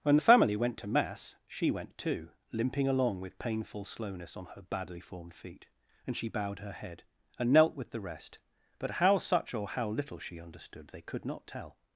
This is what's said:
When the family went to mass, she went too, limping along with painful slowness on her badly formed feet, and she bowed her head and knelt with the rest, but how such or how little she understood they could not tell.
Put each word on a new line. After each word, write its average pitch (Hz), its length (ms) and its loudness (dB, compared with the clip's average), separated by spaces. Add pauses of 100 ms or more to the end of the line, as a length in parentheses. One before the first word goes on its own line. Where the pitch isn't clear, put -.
When 147 140 8
the 151 60 8
family 175 360 8
went 117 240 0
to - 80 -8
mass, 104 480 -2 (120)
she 160 240 0
went 98 260 -6
too, 90 320 -4 (220)
limping 131 360 0
along 131 340 2
with 92 180 -10
painful 110 440 -4
slowness 95 540 -8
on 92 80 -8 (100)
her 98 60 -14
badly 90 400 -6
formed 87 320 -12
feet, - 360 -14 (360)
and 120 100 -4
she 113 140 -4
bowed 101 300 -4
her 101 120 -8
head 90 320 -12 (360)
and 123 120 4
knelt 156 240 8
with 135 140 -8
the 117 100 -6
rest, 87 380 -10 (400)
but - 140 -4
how 196 260 4
such - 380 0
or 104 120 -2
how 113 220 -2
little 110 300 -4
she 85 200 -10
understood 80 500 -14
they 82 120 -12
could - 240 -8
not 143 220 -8
tell. 85 300 -10 (200)